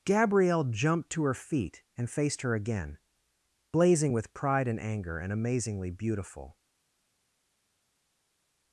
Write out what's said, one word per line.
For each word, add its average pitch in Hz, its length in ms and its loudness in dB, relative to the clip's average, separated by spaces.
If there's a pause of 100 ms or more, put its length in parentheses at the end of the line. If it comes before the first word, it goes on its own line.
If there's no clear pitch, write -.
Gabrielle 196 580 4
jumped 135 480 0
to 160 120 -2
her 135 100 2
feet - 500 -4 (120)
and 120 140 -4
faced 147 320 -2
her 120 140 0
again, 101 420 -4 (720)
blazing 156 420 4
with 113 220 -2
pride 135 340 0
and 113 120 -2
anger 98 380 -6
and 92 160 -6
amazingly 110 560 -2
beautiful. 92 640 -6 (2250)